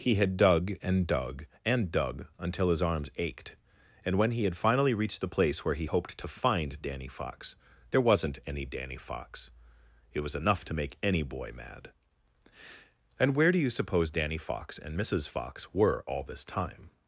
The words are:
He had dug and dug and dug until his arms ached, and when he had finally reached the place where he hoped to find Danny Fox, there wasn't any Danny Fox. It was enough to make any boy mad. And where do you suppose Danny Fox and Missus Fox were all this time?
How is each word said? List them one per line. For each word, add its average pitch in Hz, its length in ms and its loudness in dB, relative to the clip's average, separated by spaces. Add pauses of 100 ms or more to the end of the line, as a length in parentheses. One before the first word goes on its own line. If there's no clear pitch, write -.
He 120 140 4
had 98 200 4
dug 92 460 6
and 92 240 2
dug 69 400 -2 (180)
and 110 280 0
dug 76 340 -2 (140)
until 87 320 0
his 82 100 2
arms 80 360 0
ached, - 380 -6 (480)
and 92 140 0
when 110 140 4
he 117 140 0
had 87 120 0
finally 127 380 4
reached 104 260 -2
the - 60 -2
place 82 360 2
where 76 120 0
he 80 100 -2
hoped - 360 -2
to - 100 -8
find 76 520 -2
Danny 67 280 -8
Fox, - 480 -10 (360)
there 131 100 6
wasn't 95 440 4
any 71 200 -4
Danny 65 320 -8
Fox. - 540 -10 (600)
It 73 80 -4
was 73 160 -4
enough 92 300 0
to - 80 -4
make 73 280 -4
any 92 200 2
boy 64 320 -8
mad. 58 380 -16 (1300)
And 135 200 2
where 165 140 6
do 180 60 2
you 139 120 2
suppose 87 400 0
Danny 78 260 -2
Fox - 420 -6
and 80 200 -6
Missus 95 300 0
Fox - 460 -8
were 87 360 2
all 67 160 -4
this 65 200 -8
time? 90 460 -6 (180)